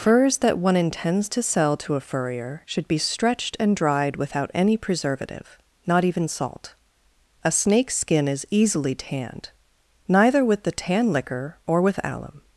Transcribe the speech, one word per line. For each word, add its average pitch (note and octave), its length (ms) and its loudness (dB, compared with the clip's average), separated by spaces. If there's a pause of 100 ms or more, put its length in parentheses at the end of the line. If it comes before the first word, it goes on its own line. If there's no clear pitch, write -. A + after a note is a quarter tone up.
Furs B3+ 360 4
that - 200 2
one F#3 180 2
intends F3 540 0
to A#3+ 140 -4
sell D3+ 340 0
to - 160 -6
a C#3+ 60 0
furrier B2+ 640 -6
should - 220 -6
be D#3 120 0
stretched - 600 -2
and G#3 160 2
dried C#3+ 400 0
without C#3 400 -4
any G#3+ 220 2
preservative, - 840 -6 (300)
not F3 160 4
even E3+ 240 0
salt. - 480 -8 (680)
A E3 60 2
snake's G#3+ 460 2
skin D3 320 2
is C#3 240 -4
easily F#3+ 420 2
tanned, - 560 -10 (580)
neither B3 380 6
with G#3 160 2
the - 80 -2
tan G3+ 420 0
liquor C3 540 -4
or E3+ 160 2
with F#3+ 220 2
alum. B2 380 -10 (140)